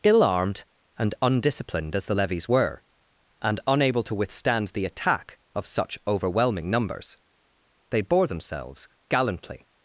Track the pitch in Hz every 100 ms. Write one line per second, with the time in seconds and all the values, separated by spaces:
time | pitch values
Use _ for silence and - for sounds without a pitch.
0 | 214 226 131 90 95 98 - _ _ -
1 | 110 - 127 127 139 - - 82 78 95
2 | - 101 95 90 - 127 92 65 _ _
3 | _ _ _ _ 107 107 - 139 135 120
4 | 110 101 101 - 131 117 104 107 92 -
5 | 185 135 - - _ 104 - - - -
6 | - 101 92 95 123 95 85 117 104 -
7 | - - _ _ _ _ _ _ _ 110
8 | 101 180 180 85 - 73 64 69 - _
9 | _ 127 127 90 - 65 _ _